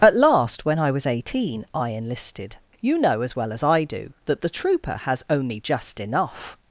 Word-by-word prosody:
At 220 - +10
last, 245 - +5
when 155 +1 +2
I 155 -2 +3
was 140 +1 -1
eighteen 125 - -2
I 120 - -1
enlisted; 110 -2 -4 0.3
you 275 +8 +2
know 115 - +3
as 125 0 -2
well 110 -4 -3
as 115 - -5
I 160 +2 +5
do, 150 - -7 0.2
that 150 - -1
the 170 - -1
trooper 360 - -1
has 130 -1 -1
only 130 -7 0
just - - -2
enough. - - -3
135 Hz, 195 wpm, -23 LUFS, 115-165 Hz, 0.3 s, At